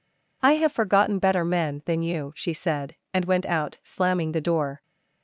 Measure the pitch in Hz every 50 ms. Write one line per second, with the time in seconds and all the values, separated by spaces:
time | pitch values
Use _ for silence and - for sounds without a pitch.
0 | _ _ _ _ _ _ _ _ - 269 302 311 320 294 - - 220 185 208 196
1 | 214 - 208 190 202 190 190 - 165 170 180 175 165 151 143 147 _ - 165 165
2 | 165 170 170 160 143 139 - - - - 160 - - 180 151 147 139 143 - _
3 | _ _ - 190 175 175 185 180 175 - 175 160 151 143 - _ _ - - -
4 | 185 180 185 180 165 156 156 165 147 170 170 160 147 139 139 - _ _ _ _
5 | _ _ _ _